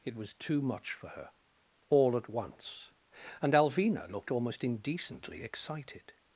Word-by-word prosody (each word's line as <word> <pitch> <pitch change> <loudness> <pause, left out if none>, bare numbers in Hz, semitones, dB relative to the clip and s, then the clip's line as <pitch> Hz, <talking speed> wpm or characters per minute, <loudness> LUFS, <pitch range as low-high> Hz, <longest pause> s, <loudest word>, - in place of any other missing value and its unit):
It 130 - -7
was 105 -2 -9
too 150 -3 -1
much 130 -3 -3
for - - -13
her, - - -13 0.6
all 135 -4 +7
at 120 -2 -7
once. 115 -2 -8 0.5
And 145 0 +2
Alvina 185 +9 +5
looked - - -7
almost 120 -1 -1
indecently 130 +7 -4
excited. 155 -2 -8
135 Hz, 140 wpm, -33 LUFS, 120-150 Hz, 0.6 s, all